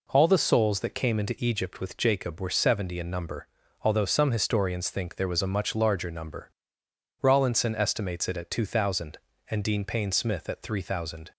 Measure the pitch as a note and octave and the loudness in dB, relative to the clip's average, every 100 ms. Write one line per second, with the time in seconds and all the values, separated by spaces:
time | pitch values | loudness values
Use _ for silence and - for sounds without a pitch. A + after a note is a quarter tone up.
0 | _ C#3 E3 F3+ - B2+ G#2+ G2+ G#2+ - | _ 4 6 4 4 4 4 0 -4 -2
1 | B2+ A2 G2+ A2+ A#2+ A2 F2+ - F#2 - | 0 0 -2 -2 -2 0 -4 -4 -8 0
2 | A#2 G#2 F2 E2 F#2 - C3+ G#2+ F#2 F2 | 0 0 -4 -6 -4 2 2 2 -2 -4
3 | E2+ F2+ E2+ D2+ - _ _ _ A2 G#2+ | -4 -4 -4 -8 -10 _ _ _ 0 2
4 | G2 - D3 A#2 - A2 F#2+ F2+ - G2+ | 2 2 2 0 0 2 2 -2 -4 -4
5 | F2+ - F#2+ E2+ F#2+ G2 G#2 A2 A2 F#2+ | -6 -2 -2 0 0 0 -2 0 2 2
6 | F2 E2 D#2+ D#2+ - _ _ _ _ _ | -4 -6 -8 -10 -14 _ _ _ _ _
7 | _ _ C3+ C3+ C3 A#2 A2+ G#2 G#2 - | _ _ 4 4 4 2 0 0 -2 0
8 | G2 F2 - F2+ E2+ - G#2+ A2+ G2+ F#2+ | -4 -2 -4 -4 -4 -2 0 2 0 -2
9 | D#2+ - _ _ _ G#2+ G2+ G#2 G2 A2+ | -6 -12 _ _ _ -2 0 -2 -2 -2
10 | G2+ - A#2 F2+ - F#2 - G#2+ - F#2 | -2 -2 -2 -2 -4 -8 -4 -4 -2 -4
11 | D#2+ D#2+ D#2+ | -4 -8 -14